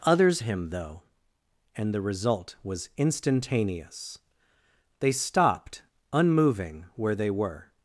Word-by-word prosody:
Others 175 +1 +6
him 95 -7 -4
though, 85 -1 -9 0.7
and 105 -1 -2
the 105 - -2
result 100 0 -2
was 95 -2 -7
instantaneous. 130 - -1 0.8
They 135 -1 +3
stopped, 135 0 +1 0.3
unmoving, 140 - +3
where 110 -2 -1
they 105 0 -1
were. 100 -6 -4
105 Hz, 105 wpm, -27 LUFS, 95-135 Hz, 0.8 s, Others